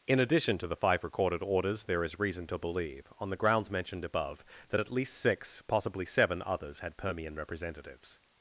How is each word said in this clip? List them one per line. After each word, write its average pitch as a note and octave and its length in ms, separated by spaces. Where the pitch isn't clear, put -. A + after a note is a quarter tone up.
In C3 120
addition B2 380
to F2 100
the E2 80
five F2+ 280
recorded F2 400
orders G2 400
there F2 200
is D#2+ 160
reason F2+ 280
to F2+ 100
believe, E2+ 640
on G2+ 100
the F#2+ 80
grounds G#2+ 320
mentioned F#2 340
above, D#2 400
that G#2 120
at G#2+ 140
least B2+ 260
six, - 480
possibly F#2+ 380
seven F2+ 420
others D#2+ 340
had E2+ 180
Permian D#2+ 380
representatives. D#2 840